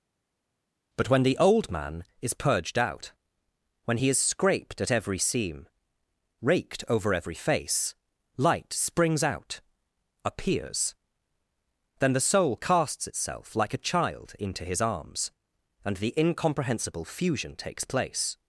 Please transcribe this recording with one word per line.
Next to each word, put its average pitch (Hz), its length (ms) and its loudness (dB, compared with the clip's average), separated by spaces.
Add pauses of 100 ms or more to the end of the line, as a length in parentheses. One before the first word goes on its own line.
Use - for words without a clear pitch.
(960)
But 110 120 0
when 131 140 6
the 131 160 4
old 208 320 4
man 78 340 -6 (160)
is 123 140 -4
purged 104 420 0
out, 110 360 -2 (720)
when 117 140 0
he 131 120 2
is 131 100 2
scraped - 600 0
at 98 100 0
every 101 260 0
seam, 85 500 -2 (760)
raked - 480 0
over 107 240 2
every 87 200 -2
face, - 640 -2 (420)
light 131 360 0
springs 160 500 2
out, 120 380 -4 (640)
appears. - 680 -2 (1040)
Then 135 140 4
the 131 140 2
soul 170 280 4
casts - 520 0
itself - 480 -8
like 107 180 0
a - 100 -6
child 104 560 -2
into 92 260 -6
His 90 160 -2
arms, 101 520 -2 (520)
and 101 140 -2
the 110 180 0
incomprehensible 143 880 0
fusion 139 520 -2
takes - 280 -10
place. - 540 -4 (100)